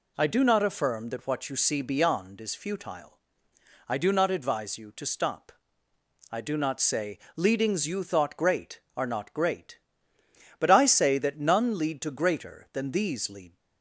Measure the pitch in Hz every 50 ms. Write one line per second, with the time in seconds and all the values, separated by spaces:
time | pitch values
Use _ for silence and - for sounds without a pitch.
0 | _ _ _ - 151 151 156 247 269 247 226 208 202 202 - - 147 131 117 110
1 | 113 120 127 123 - 131 131 - - - 139 - - - 151 143 131 120 135 139
2 | 160 170 143 101 92 92 98 101 110 107 - - - 202 208 190 - 104 92 87
3 | 82 - _ _ _ _ _ _ _ _ _ _ _ _ - - _ - 123 139
4 | 160 190 196 196 190 185 190 170 127 135 120 110 107 101 - - 107 104 - -
5 | 147 - - _ 175 147 104 80 _ - _ _ _ _ _ _ _ _ _ _
6 | _ _ _ _ - - 117 117 110 147 151 151 147 135 131 - - - 135 113
7 | 107 104 101 _ - - _ - 170 214 226 202 220 214 202 165 143 151 180 196
8 | 175 - - 160 147 143 - - 156 180 180 117 82 _ - - _ _ _ -
9 | 131 123 120 107 104 - _ 147 165 170 117 87 82 - - _ _ _ _ _
10 | _ _ _ _ _ _ _ _ - - - _ 165 165 185 233 285 254 - -
11 | 175 139 135 139 143 143 143 156 147 156 175 214 240 240 220 175 156 156 160 135
12 | - 156 139 123 160 180 165 - - 87 82 - - _ _ 139 135 139 131 190
13 | 214 196 139 104 - - 101 101 92 87 87 _ _ _ _ _